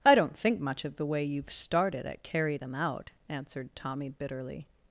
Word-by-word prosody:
"I 280 0 +13
don't - - +4
think 220 +1 +3
much 135 -1 -2
of 150 - -6
the 150 - -2
way 150 0 +1
you've 145 -1 -3
started 175 +3 +3
at - - -8
carry 155 -3 +1
them 130 -1 -9
out," 165 +4 -2 0.2
answered 135 -3 -7
Tommy 135 +1 -5
bitterly. 135 0 -8
145 Hz, 195 wpm, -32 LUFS, 135-160 Hz, 0.2 s, I